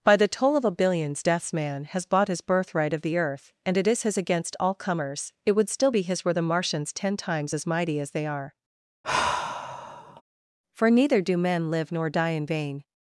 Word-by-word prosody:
By 210 Hz, -1 st, +8 dB
the 210 Hz, 0 st, +5 dB
toll 265 Hz, +9 st, +2 dB
of 280 Hz, -, 0 dB
a 215 Hz, -, +4 dB
billions 170 Hz, -6 st, 0 dB
deaths 170 Hz, 0 st, 0 dB
man 145 Hz, -4 st, -3 dB
has 180 Hz, +4 st, -5 dB
bought 190 Hz, +2 st, +3 dB
his 175 Hz, -2 st, -2 dB
birthright 185 Hz, -5 st, 0 dB
of 160 Hz, -, -1 dB
the 165 Hz, +2 st, -2 dB
earth, 140 Hz, -5 st, -3 dB
and 185 Hz, 0 st, 0 dB
it 195 Hz, -, +3 dB
is 230 Hz, +2 st, +3 dB
his 215 Hz, -2 st, -1 dB
against 170 Hz, -3 st, -1 dB
all 185 Hz, +1 st, +2 dB
comers; 150 Hz, -7 st, -4 dB
it 210 Hz, -, +5 dB
would 215 Hz, -1 st, +2 dB
still 270 Hz, +4 st, +3 dB
be 220 Hz, -7 st, +2 dB
his 180 Hz, -2 st, -3 dB
were 175 Hz, -1 st, +1 dB
the 175 Hz, -, 0 dB
Martians 165 Hz, -2 st, -1 dB
ten 200 Hz, 0 st, -2 dB
times 160 Hz, -6 st, -3 dB
as 150 Hz, -2 st, -3 dB
mighty 165 Hz, -3 st, -1 dB
as 140 Hz, -1 st, -7 dB
they 155 Hz, -1 st, -3 dB
are. 140 Hz, -1 st, -7 dB, 2.2 s
For 225 Hz, 0 st, +3 dB
neither 250 Hz, -2 st, +6 dB
do 180 Hz, 0 st, 0 dB
men 175 Hz, -2 st, 0 dB
live 160 Hz, -1 st, -2 dB
nor 165 Hz, -1 st, -2 dB
die 165 Hz, +1 st, +1 dB
in 155 Hz, -2 st, -3 dB
vain. 145 Hz, -3 st, -4 dB
170 Hz, 210 wpm, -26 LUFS, 155-195 Hz, 2.2 s, By